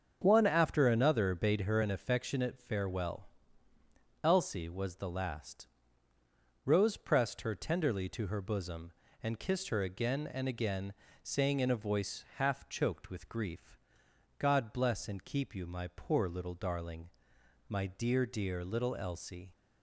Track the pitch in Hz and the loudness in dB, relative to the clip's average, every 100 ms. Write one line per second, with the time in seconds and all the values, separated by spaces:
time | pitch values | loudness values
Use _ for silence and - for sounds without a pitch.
0 | _ _ 185 220 208 160 160 - 127 113 | _ _ 6 6 6 4 4 4 4 6
1 | 139 131 95 90 107 104 95 110 107 98 | 4 4 2 2 2 2 2 2 2 -2
2 | - 123 - 131 127 - - 104 98 92 | 0 -2 0 -2 -2 -4 -4 -2 0 0
3 | 87 87 - - _ - _ _ _ - | -2 -4 -12 -20 _ -20 _ _ _ -20
4 | _ _ 156 185 175 92 82 90 98 87 | _ _ 4 4 2 -6 -6 -4 -4 -4
5 | 95 90 92 78 - - - _ _ _ | -4 -2 -2 -4 -12 -20 -20 _ _ _
6 | _ _ _ _ _ _ 131 165 214 - | _ _ _ _ _ _ 2 4 4 0
7 | - 147 117 - 113 104 - 175 156 98 | 2 2 2 -2 -6 -4 -2 0 2 0
8 | 92 - 98 104 95 104 87 82 85 _ | -2 -4 -4 -4 -2 -4 -4 -8 -10 _
9 | _ _ 113 117 - 190 - 110 95 92 | _ _ -6 -4 -4 -4 -2 -2 -2 -2
10 | 117 139 151 131 131 120 110 98 98 - | -2 -2 -4 -4 -4 -2 -2 -2 -6 -10
11 | - - - - 139 139 127 120 107 104 | -20 -20 -6 0 0 2 2 0 2 0
12 | 98 - - - 139 135 - - 123 85 | 0 -8 -14 -2 -2 -2 -10 -2 -2 -2
13 | - 90 - 113 101 80 - - _ _ | -10 -10 -6 -4 -4 -6 -14 -20 _ _
14 | _ _ _ _ 143 143 113 123 123 110 | _ _ _ _ 2 2 0 0 0 0
15 | - 98 - 139 135 98 85 90 90 - | -4 -8 -4 -4 -2 -6 -6 -6 -6 -10
16 | - 147 92 87 90 87 95 85 85 82 | 0 0 2 -2 -6 -4 -4 -4 -6 -10
17 | 85 _ _ _ _ _ _ 101 95 92 | -12 _ _ _ _ _ _ -4 -4 -4
18 | 117 127 120 110 95 90 90 113 123 123 | 0 0 0 -2 -2 -2 -2 -2 -2 -4
19 | 95 85 - 90 92 - _ _ | -6 -6 -10 -12 -14 -20 _ _